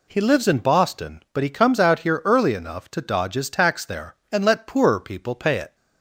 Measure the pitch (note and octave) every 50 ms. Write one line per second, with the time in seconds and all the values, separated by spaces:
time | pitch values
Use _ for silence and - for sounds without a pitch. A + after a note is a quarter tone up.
0 | _ _ - G3+ G3+ A#3 C#4+ C4+ A#3 G#3 D#3 A#2+ - C3 C#3+ F3+ F#3 - - -
1 | E2+ D#2 D2+ D#2+ _ _ _ C#3+ C#3 C#3 C#3 - A3+ B3+ B3+ G#3+ F#3 E3+ E3 -
2 | - E3 D#3+ D#3+ - G3 A#3 C4 A#3 D3+ A2 F#2 E2 E2+ E2 F#2 - - - E3+
3 | D3+ - G#2+ F#2 F2+ G2 G2 B2+ C#3 - - - F3+ E3+ - - - - F#2+ D#2
4 | D2+ - - _ _ _ - G#3 G3 G#3+ A3+ - - - - C4+ C4 D#3+ A2 F#2
5 | - - G2+ E2+ _ A#2+ B2 - - D#3+ C#3 F#2+ D2 - _ _ _ _ _ _